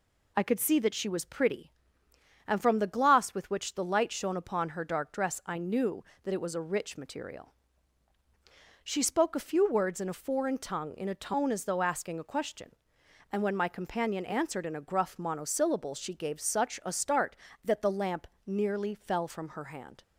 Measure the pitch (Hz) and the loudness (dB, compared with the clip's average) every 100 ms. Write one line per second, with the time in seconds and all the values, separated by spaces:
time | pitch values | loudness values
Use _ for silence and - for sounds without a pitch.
0 | _ _ _ - 196 233 - 311 214 - | _ _ _ -2 2 0 4 4 4 0
1 | 214 180 - - 247 143 - _ _ _ | -2 -2 -6 2 2 2 -10 _ _ _
2 | _ _ _ _ - 202 240 220 202 220 | _ _ _ _ -2 4 4 4 2 4
3 | 277 269 - 190 - 196 - - 180 196 | 8 8 6 -6 -4 -4 -2 -4 0 2
4 | 226 - 190 180 175 180 165 160 165 160 | 2 -2 -2 -2 -2 -2 -2 -4 -2 -2
5 | 147 - 190 - - 170 175 233 233 98 | -2 -2 -2 -2 -6 -6 0 0 0 -2
6 | - _ 196 190 170 165 160 202 - - | -12 _ -4 -2 -2 -4 -2 -2 -4 -10
7 | 135 - - - - _ _ _ _ _ | -12 -10 -10 -12 -16 _ _ _ _ _
8 | _ _ _ _ _ - - - - 302 | _ _ _ _ _ -20 -20 -18 -6 -2
9 | 262 - 320 277 - 320 403 220 185 180 | 2 4 4 2 0 4 4 4 2 0
10 | 185 175 - 262 262 262 - 175 151 - | -6 -4 -2 0 0 -2 -2 -4 -4 -6
11 | 190 190 - 277 277 214 - 180 180 170 | -6 -6 -2 0 2 0 0 0 0 -2
12 | - 165 156 285 294 - - _ _ _ | -6 -8 -4 -4 -4 -10 -18 _ _ _
13 | _ - _ 202 202 196 175 - 180 233 | _ -20 _ 0 0 2 0 -2 -6 0
14 | 233 190 175 226 320 196 170 151 143 190 | 0 0 -2 -2 0 -2 -4 -6 0 0
15 | 185 - 170 156 151 - 320 233 143 143 | 0 -2 -4 -2 -2 2 2 2 -2 -6
16 | - 175 151 151 - 214 254 - 180 - | -8 -4 -4 -2 0 0 0 -2 -4 -4
17 | - 285 196 - - - - 214 202 196 | 2 2 2 -4 -20 -6 0 2 2 2
18 | 196 170 - _ - 196 208 202 208 208 | -2 -2 -8 _ -4 0 0 0 -4 -6
19 | - 175 170 - 160 156 139 147 78 - | -2 0 0 -6 -8 -10 -10 -12 -14 -18
20 | _ | _